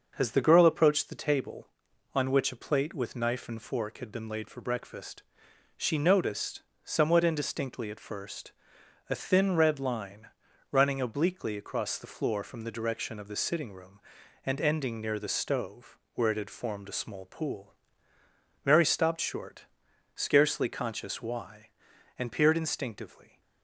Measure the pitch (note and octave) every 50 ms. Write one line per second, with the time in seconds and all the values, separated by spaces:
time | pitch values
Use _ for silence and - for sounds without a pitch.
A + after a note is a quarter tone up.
0 | _ _ _ - C3+ A#2+ - C3+ B2 D3+ D#3+ F3 E3+ E3 D#3+ - D#3+ D3+ D3 -
1 | - - C3+ - - - D3 C#3 - - A2 A2+ - _ _ _ _ _ _ _
2 | _ _ _ C3+ C3 C3 C3 C#3 B2+ - B2+ - - - D#3 C3+ C#3+ E3 - D3+
3 | B2 A2 - A#2+ A#2 A#2 B2 B2 - - A#2 A2 - - C#3 A#2+ G#2+ G#2+ _ -
4 | B2 A2 G#2 A#2 A2+ A2 G#2+ A2 A2 - - B2 G2 B2 B2 A#2+ - - - G2+
5 | - - - - _ _ _ _ - - _ _ _ _ _ _ - - D#3+ D3
6 | D3 E3+ G3 F#3+ C3+ A2 G2+ - - - - - _ _ _ _ _ - - -
7 | D3+ D#3 E3 E3+ F3 E3+ D#3+ D3 C#3 - - - C#3 C3 - - A#2 G#2 G#2+ -
8 | - - A2 G2+ G2 G2+ - - - - _ _ _ _ _ - - _ _ _
9 | _ _ C3 - - - F#3+ F#3 G3 G3 F#3 D#3+ D#3+ D#3 C3 C3+ C3+ C3 B2 A2+
10 | G2+ G2 G2+ G#2+ G#2+ - _ _ _ _ _ _ _ _ - C3+ C#3 C#3 C3+ C3+
11 | C3 A#2+ G#2+ C#3+ D#3+ F3+ F3+ _ - A2+ G#2 G#2 - - - B2 G#2+ - - -
12 | - - - - C#3+ B2 A2 G2+ G2+ - - A#2 A2 A#2 A2 A#2 A2+ A2+ A2+ -
13 | - - A2+ G#2 G#2 G#2 G#2 - - - E3+ D#3+ C#3+ G#2+ G2 F#2 F#2 F#2+ F#2+ -
14 | _ - - - - - _ _ _ C3+ C3+ C#3 F3 D3+ D#3 D#3 C#3 B2 A2+ A2+
15 | A2 A2 G#2+ G#2 G#2 G2 - - - - D3 B2+ G#2 F#2 G#2 A#2+ - - - _
16 | _ _ _ - A#2 A2 G#2+ G#2+ G#2 - - - - A2+ G#2 G2+ G2 - - -
17 | - - G2+ F#2+ F#2+ _ - - D#3 C#3+ A#2 G2 G2+ - _ _ _ _ _ _
18 | _ _ _ _ _ _ _ _ _ _ _ _ _ C#3 C#3+ E3+ E3 - - -
19 | E3 D#3+ E3 - - - - A2+ F#2+ G2 - - - _ _ _ _ _ _ _
20 | _ _ _ - - - - C#3+ D3+ D3 - - C3+ A#2 - - B2+ A#2 G#2+ -
21 | - G2+ - - - A2+ A#2+ A#2+ F#2 F#2+ G#2+ G#2+ A2 _ _ _ _ _ - -
22 | _ _ _ - B2+ A#2+ - - D3+ D#3 D#3 E3 E3 D3 - - C3+ A#2+ G#2+ -
23 | A2 - - - - _ _ _ _ _ _ _